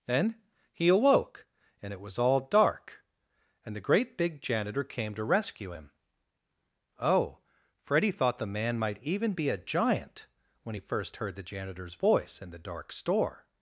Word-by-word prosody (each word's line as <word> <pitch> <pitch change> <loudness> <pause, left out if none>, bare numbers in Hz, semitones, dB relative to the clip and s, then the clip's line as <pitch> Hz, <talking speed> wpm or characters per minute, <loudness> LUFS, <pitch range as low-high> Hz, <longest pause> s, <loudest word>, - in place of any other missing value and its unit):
Then, 215 - +1 0.3
he 170 - +1
awoke 230 +10 +5 0.3
and 100 - -9
it 95 - -11
was 100 +2 -9
all 130 +2 +5
dark, 205 +12 +2 0.6
and 105 - -8
the 105 - -7
great 230 - +2
big 170 -4 -1
janitor 110 +2 -2
came 110 -5 -6
to 110 - -4
rescue 110 - 0
him 80 -4 -14 1.1
oh! - - +2 0.4
Freddie 155 +9 +3
thought 130 -9 0
the - - -3
man 110 +3 -2
might 105 -2 -3
even 200 - -1
be 155 -6 -1
a - - -1
giant 90 - -1 0.4
when 110 -2 -8
he 105 - -6
first - - -5
heard - - -5
the 95 - -10
janitor's 95 -2 -9
voice - - +2
in 95 - -12
the 85 - -13
dark 85 - -11
store. - - -1
115 Hz, 170 wpm, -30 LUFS, -, 1.1 s, awoke